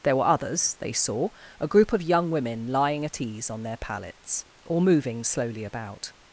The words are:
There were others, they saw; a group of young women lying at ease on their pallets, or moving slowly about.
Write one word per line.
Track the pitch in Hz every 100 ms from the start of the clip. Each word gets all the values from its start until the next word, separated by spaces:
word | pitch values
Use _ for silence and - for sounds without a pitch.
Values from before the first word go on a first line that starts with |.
There | -
were | 131
others, | - 156 127 165 - -
they | -
saw; | - - 107 185 - - -
a | 160
group | 208 214
of | 196
young | 165 170 170
women | 160 120 113 117
lying | 135 143 147
at | 147 -
ease | 120 107 -
on | 110
their | 113 113
pallets, | - 101 90 - - - - -
or | - 170
moving | 185 160 131 117
slowly | 117 - 120 110
about. | 104 120 107 101 - - -